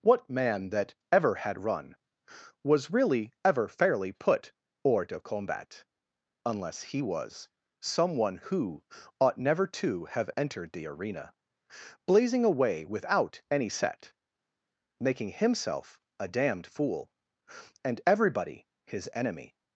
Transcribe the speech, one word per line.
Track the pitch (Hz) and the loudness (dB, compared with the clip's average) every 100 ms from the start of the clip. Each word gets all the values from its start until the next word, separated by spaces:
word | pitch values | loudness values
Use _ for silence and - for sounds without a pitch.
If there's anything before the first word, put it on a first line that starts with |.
What | 202 - - | 6 4 2
man | 127 127 101 95 | 0 0 0 -2
that | 104 101 _ _ | -2 -2 _ _
ever | 185 147 | 4 4
had | 95 107 95 | 2 -4 -4
run | 104 87 67 - _ _ _ - - _ | -2 -2 -6 -20 _ _ _ -20 -20 _
was | 139 147 135 | 2 2 4
really | 220 254 127 107 _ | 0 2 2 -2 _
ever | 196 147 104 | 2 2 -2
fairly | - 185 120 95 | 2 2 2 -4
put | - - 151 - _ _ _ | -2 2 2 0 _ _ _
hors | 139 110 | 2 2
de | 87 87 | 0 -8
combat, | - 104 101 - - - _ _ _ _ _ _ | -6 -6 -4 -8 -10 -20 _ _ _ _ _ _
unless | 117 107 85 - | -6 -4 -6 -10
he | - 139 | -8 -4
was | 123 80 60 - - _ _ _ | -2 -4 -6 -14 -20 _ _ _
some | - - 180 143 | -4 0 0 2
one | 107 95 | 0 -2
who | - 190 104 147 _ - - _ | -4 -2 -2 -6 _ -20 -20 _
ought | 131 - | 2 2
never | 131 165 190 | 0 0 -2
to | - 180 98 | -2 -2 -2
have | - 120 110 | -4 -6 -4
entered | - 147 - 82 | -2 -4 -4 -10
the | 90 78 | -10 -10
arena, | 73 214 180 - _ _ _ _ - - - - | -8 -8 -8 -12 _ _ _ _ -20 -20 -10 4
blazing | 202 247 247 233 | 4 4 2 2
away | 139 123 80 | 4 2 0
without | 80 104 - 190 - - _ | -4 -8 0 0 0 -6 _
any | 143 120 | -2 0
set, | - - - - _ _ _ _ _ _ _ _ _ | -2 -2 -4 -20 _ _ _ _ _ _ _ _ _
making | 131 127 104 | -2 -2 -6
himself | - 226 240 - 71 - - _ - | 0 0 0 -2 -6 -8 -20 _ -10
a | 98 | -4
damned | 117 139 95 - | 0 0 -2 -8
fool | - 98 80 - _ _ _ _ - - _ | -4 -2 -2 -8 _ _ _ _ -20 -20 _
and | 131 120 - | -6 0 2
everybody | 208 214 127 82 - _ _ _ | 4 2 0 -6 -10 _ _ _
his | 101 - | -10 -8
enemy. | 113 123 82 117 _ _ | -4 -4 -4 -14 _ _